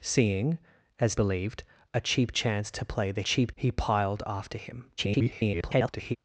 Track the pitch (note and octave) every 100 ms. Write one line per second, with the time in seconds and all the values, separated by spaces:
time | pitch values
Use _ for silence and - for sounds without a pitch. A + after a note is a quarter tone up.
0 | - - A2 G2 C3 E3 - _ _ -
1 | A2+ - G2+ F#2 G2 - - _ _ B2
2 | - - A#2 - A#2+ G#2 G#2+ - - -
3 | G2 G2+ G2 - A#2+ - B2+ - - G#2
4 | G2 G#2 - G2+ - - - A#2+ - -
5 | G2 G#2 A#2+ - G#2+ F2 - C3 - -
6 | - A#2+